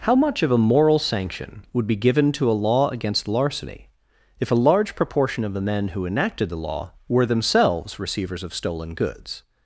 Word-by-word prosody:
How 240 - +5
much 280 -3 +2
of 155 -5 +2
a 120 - +5
moral 145 +8 +5
sanction 100 - -4
would 120 -2 0
be 115 +1 0
given 125 +7 +3
to 140 -4 0
a - - +3
law 115 +7 +2
against 110 -5 -2
larceny 130 +7 -3 0.5
if - - -3
a - - +3
large 180 - +3
proportion 135 -7 -1
of 105 -2 -5
the 100 - -4
men 100 0 -2
who 95 -2 -5
enacted 110 - -2
the 85 - -7
law 80 -2 -7
were 125 0 +3
themselves 115 -8 +2
receivers 90 -2 -5
of 90 -3 -10
stolen 80 -1 -6
goods 80 - -6
115 Hz, 195 wpm, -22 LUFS, 100-140 Hz, 0.5 s, How